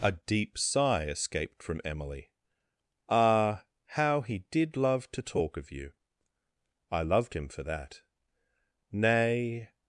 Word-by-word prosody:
A 100 -2 +4
deep 105 +5 -2
sigh 135 - +3
escaped 75 -1 -4
from 85 -2 -6
Emily. 75 -3 -8 0.8
"Ah! 110 -2 +4 0.2
how 150 -1 +2
he 115 -6 -6
did 160 0 +1
love 130 -1 +1
to - - -6
talk - - -2
of - - -12
you! 70 +1 -11 1.0
I 80 - -1
loved 115 +9 +2
him 75 -5 -6
for - - -10
that. - - -8 0.9
Nay 115 +1 +2
110 Hz, 125 wpm, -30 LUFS, 80-120 Hz, 1.0 s, A